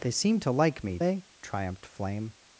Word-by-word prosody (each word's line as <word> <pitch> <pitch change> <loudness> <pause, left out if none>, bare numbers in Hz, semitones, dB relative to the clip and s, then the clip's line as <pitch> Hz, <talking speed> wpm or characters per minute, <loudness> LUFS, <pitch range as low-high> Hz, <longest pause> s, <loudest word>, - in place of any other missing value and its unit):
"They 125 - 0
seem 210 - +4
to 130 - +2
like 150 +1 +4
me, 95 -4 -4
they?" 185 +1 +1 0.2
triumphed 95 -1 -5
Flame. 105 +3 -6
115 Hz, 185 wpm, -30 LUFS, 100-165 Hz, 0.2 s, seem